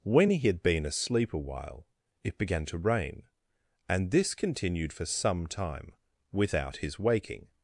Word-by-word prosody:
When 150 - +7
he 165 - +3
had 90 -4 +3
been 80 -3 +3
asleep 115 - +1
a 80 - -1
while, 70 -2 -10 0.3
it - - -5
began 90 -7 -1
to 80 - -6
rain, 105 -3 0 0.6
and 90 0 0
this 190 +2 +4
continued 90 - -2
for - - -7
some 85 -2 0
time, 80 - -7 0.4
without 80 -9 0
his 75 - -6
waking. 110 0 0
90 Hz, 155 wpm, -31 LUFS, 80-115 Hz, 0.6 s, When